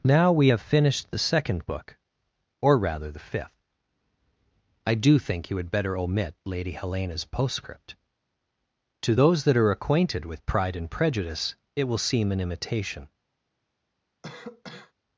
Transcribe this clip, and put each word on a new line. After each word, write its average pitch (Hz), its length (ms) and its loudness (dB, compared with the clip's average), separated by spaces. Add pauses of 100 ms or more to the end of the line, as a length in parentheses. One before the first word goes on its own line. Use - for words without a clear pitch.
Now 160 280 6
we 151 160 6
have 123 160 4
finished 147 500 2
the 113 80 -6
second - 480 -2
book, - 320 -8 (640)
or 139 160 6
rather 78 340 -2
the 76 60 -14
fifth. - 400 -10 (1300)
I 113 80 0
do 127 240 4
think 87 320 -4
you 98 80 -4
had 87 140 -6
better 95 260 -2
omit 90 380 -2 (100)
Lady 92 260 -4
Helena's 92 540 -6
postscript. - 720 -6 (1040)
To 117 140 2
those 147 320 4
that 139 100 4
are 110 160 4
acquainted 143 540 -2
with 82 200 -12
"Pride 92 300 -2
and 82 140 -8
Prejudice" 104 680 -4 (200)
it 139 100 -2
will 117 120 -2
seem 107 320 0
an 95 120 0
imitation. 87 680 -6 (2000)